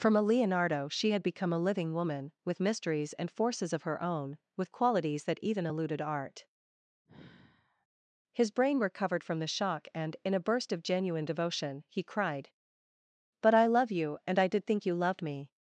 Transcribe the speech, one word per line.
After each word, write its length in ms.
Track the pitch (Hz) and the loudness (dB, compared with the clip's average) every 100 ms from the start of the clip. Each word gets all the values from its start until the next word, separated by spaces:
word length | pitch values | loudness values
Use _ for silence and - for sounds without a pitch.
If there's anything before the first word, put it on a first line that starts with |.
From 140 | 226 | 4
a 80 | 214 | 4
Leonardo 640 | 208 240 214 180 175 147 143 | 4 2 4 2 2 0 -2
she 240 | - 214 | -2 0
had 100 | 208 | 0
become 320 | 175 - 180 | -2 -2 -2
a 60 | 170 | 0
living 340 | 180 202 160 | 0 0 -2
woman, 380 | 160 170 143 139 _ | -2 -2 -4 -8 _
with 160 | - 175 | -6 0
mysteries 540 | 190 226 170 151 147 - | 0 0 -2 -2 -2 -6
and 100 | 175 | -8
forces 420 | - 226 240 175 | -2 -2 -2 -4
of 120 | 160 | -2
her 180 | 160 151 | -4 -4
own, 380 | 175 165 139 151 _ - | -2 -2 -4 -10 _ -8
with 140 | 185 | -8
qualities 540 | - 247 208 156 147 | 0 2 2 0 -4
that 120 | - 165 | -4 -2
even 240 | 202 208 165 | -2 -2 -2
eluded 340 | 156 156 151 | -2 -4 -4
art. 460 | 151 147 135 - - _ _ _ _ _ _ - - - - _ _ _ _ _ _ _ _ | -4 -4 -6 -12 -20 _ _ _ _ _ _ -20 -20 -20 -20 _ _ _ _ _ _ _ _
His 180 | - 233 | 0 0
brain 300 | - 262 285 | 2 2 2
recovered 440 | 196 - 185 170 | 0 -2 -2 -2
from 140 | - 160 | -2 -4
the 80 | 160 | -2
shock, 420 | - 196 156 - | -2 -2 -4 -6
and, 220 | 165 160 - 196 | -6 -6 -4 -2
in 80 | |
a 60 | 190 | 0
burst 320 | 175 240 - | 0 -2 -2
of 100 | 175 | -6
genuine 420 | - 185 190 165 | -2 0 0 -2
devotion, 600 | 151 160 170 - 147 139 - | -2 -2 -2 -2 -6 -8 -8
he 140 | - | -8
cried: 480 | - - 185 143 135 _ _ _ _ _ _ _ _ _ | -4 -4 -2 -4 -10 _ _ _ _ _ _ _ _ _
"But 120 | 220 | 6
I 140 | 220 226 | 8 6
love 240 | 233 247 | 4 2
you, 260 | 180 151 147 - | 0 -2 -4 0
and 140 | 185 | 2
I 80 | 190 | 4
did 180 | 208 - | 2 0
think 220 | 208 190 | 0 2
you 80 | 175 | 2
loved 260 | 175 190 | 0 0
me!" 300 | 160 143 135 _ _ | -4 -6 -10 _ _